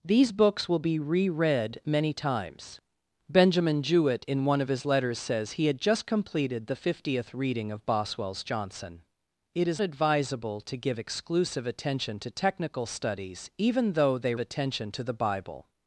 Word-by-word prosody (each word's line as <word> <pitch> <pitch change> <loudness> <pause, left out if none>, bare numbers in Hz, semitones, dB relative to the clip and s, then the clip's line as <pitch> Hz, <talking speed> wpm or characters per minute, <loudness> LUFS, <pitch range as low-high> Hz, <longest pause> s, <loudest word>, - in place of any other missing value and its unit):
These 225 +8 +6
books 205 -1 +4
will 170 -1 +2
be 165 0 0
reread 155 - +1
many 150 0 +2
times. 130 - -5 0.5
Benjamin 180 -5 +6
Jewett 145 -5 +3
in 135 0 0
one 140 0 +4
of 135 - -1
his 135 -2 -1
letters 130 -5 +1
says 110 -2 -3
he 155 - +1
had 140 -3 +1
just 215 - +2
completed 145 - -1
the 135 - -3
fiftieth 135 -5 -3
reading 125 -4 -2
of 105 0 -10
Boswell's 100 -3 -2
Johnson. 95 -6 -7 0.5
It 175 0 +2
is 170 +4 -1
advisable 140 - 0
to 130 +5 -8
give 125 0 -2
exclusive 155 +3 -2
attention 120 -4 -3
to 125 - -8
technical 160 -10 -2
studies 95 -4 -6
even 235 0 +2
though 140 -5 +4
they 120 -1 -1
attention 120 -4 -3
to 130 - -6
the 125 - -4
Bible. 100 -4 -4
135 Hz, 160 wpm, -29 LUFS, 115-165 Hz, 0.5 s, These